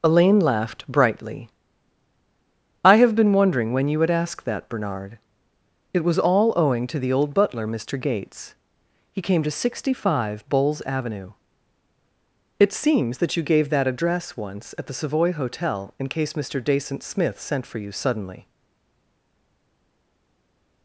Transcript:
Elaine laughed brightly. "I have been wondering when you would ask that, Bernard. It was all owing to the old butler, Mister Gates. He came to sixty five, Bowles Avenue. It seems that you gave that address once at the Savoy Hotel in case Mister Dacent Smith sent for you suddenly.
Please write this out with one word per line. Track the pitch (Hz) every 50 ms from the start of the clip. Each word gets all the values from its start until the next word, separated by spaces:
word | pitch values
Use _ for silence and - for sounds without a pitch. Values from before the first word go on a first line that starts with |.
| -
Elaine | 160 165 175 175 190 208 208
laughed | 180 143 117 107 110 110 - - -
brightly. | - 120 147 131 113 104 - 113 110 110 107 113 - _ _ _ _ _ _ _ _ _ _ _ _ _ _ _ _ _ _ _ _ _ _ _ _ _ _ -
"I | 185 202
have | 220 247 233 214
been | 214 220 208 196
wondering | 196 196 190 156 127 113 113
when | 123 131 135
you | 143 151 151
would | 160 160
ask | 170 170 170 165 - - _
that, | - 107 92 -
Bernard. | _ 117 107 107 101 98 95 98 98 113 - _ _ _ _ _ _ _ _ _ _ _ _ _ _ -
It | 180 156
was | 175 165
all | 175 - 180 185 196 220 226 -
owing | - 156 143 123 117 123
to | 123 - 147
the | 123 127 131
old | 135 147 147 143
butler, | 196 208 - - 117 110
Mister | 107 113 110 - - -
Gates. | 135 127 143 123 101 - - - - - - - _ _ _ _ _ _ _ _ _ _ _
He | _ 190
came | - - 185 165 143
to | 151
sixty | 151 - - 240 - - - 277 262 -
five, | - 190 156 127 113 104 104 107 - -
Bowles | 139 135 139 147 151 151
Avenue. | - 135 135 135 120 117 110 98 92 92 104 _ _ _ _ _ _ _ _ _ _ _ _ _ _ _ _ _ _ _ _ _ _ _ _ _
It | 202 196 -
seems | - - 294 320 220 131 117 123 -
that | 175 151 -
you | 170 151
gave | - 160 156 151 139
that | 147 139 135
address | 131 123 123 165 170 175 180 - - -
once | 120 107 98 98 101 - - - -
at | 131
the | - 135
Savoy | - - 139 147 156 170 175 175
Hotel | 151 135 120 - - 175 156 113 98 98 98 _ _
in | 131 135
case | - 160 156 147 -
Mister | 151 143 - - 135
Dacent | 113 147 139 143 - - 139 - -
Smith | - - 202 175 127 98 -
sent | - - 151 131 123
for | - -
you | 113 104 101
suddenly. | 101 - - 135 117 110 98 92 95 - - _ _ _ _ _ _ _ _ _ _ _ _ _ _ _ _ _ _ _ _ _ _ _ _ _ _ _ _ _ _ _ _ _ _ _ _ _ _ _ _ _ _ _ _ _ _ _